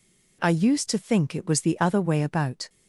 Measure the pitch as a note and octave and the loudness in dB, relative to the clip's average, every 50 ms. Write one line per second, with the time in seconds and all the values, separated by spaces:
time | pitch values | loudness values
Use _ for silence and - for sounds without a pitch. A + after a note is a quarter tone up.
0 | _ _ _ _ _ _ _ _ - F3 E3+ D#3 F#3 A#3+ C#4+ C#4+ - - - G#3 | _ _ _ _ _ _ _ _ 0 0 2 4 4 2 2 2 -2 -4 -4 -6
1 | - - A#3 G3+ D3+ C#3+ - - - - D#3 D3 - E3 - - E3+ F3+ - G3+ | -2 0 0 0 2 0 -4 -8 -4 -2 -2 0 0 -2 0 2 0 0 2 0
2 | F#3 D#3 D#3 D3+ D3 D3 - E3 D3 C3 B2 _ - - _ _ _ | 0 0 0 0 -2 -2 -2 -2 -4 -4 -6 _ -16 -18 _ _ _